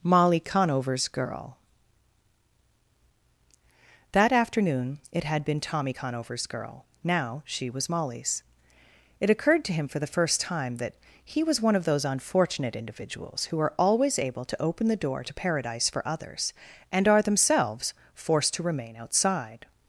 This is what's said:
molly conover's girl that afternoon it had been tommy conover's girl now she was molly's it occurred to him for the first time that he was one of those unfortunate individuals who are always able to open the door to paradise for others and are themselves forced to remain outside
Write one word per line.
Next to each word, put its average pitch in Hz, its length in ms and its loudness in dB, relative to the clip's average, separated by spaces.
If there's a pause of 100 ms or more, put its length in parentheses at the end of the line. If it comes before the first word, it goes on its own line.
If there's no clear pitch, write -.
molly 175 360 6
conover's 135 680 0
girl - 500 -6 (2500)
that 190 180 6
afternoon 160 680 2 (140)
it 170 140 -2
had 151 200 -2
been 151 140 0
tommy 139 340 -4
conover's 120 560 -8
girl 117 380 -10 (180)
now 156 420 -2
she - 240 -6
was 131 200 -6
molly's 135 560 -4 (760)
it 208 100 2
occurred 294 340 4
to 190 80 -4
him 156 160 -2
for 151 100 -6
the 147 80 -2
first - 320 0
time 131 360 -4
that 120 220 -6 (280)
he - 180 -2
was 285 200 2
one 220 120 4
of 180 100 0
those 147 200 2
unfortunate 135 720 0
individuals - 680 -10
who 160 140 -4
are 151 200 2
always 226 400 4
able 127 260 -4
to - 180 -4
open 170 240 0
the 220 100 2
door 135 260 -4
to - 100 -12
paradise 120 560 -2
for - 180 -4
others - 480 -6 (380)
and 190 160 4
are 214 160 8
themselves 196 680 2 (220)
forced - 400 0
to 175 80 -6
remain 123 340 -4
outside 117 680 -2 (240)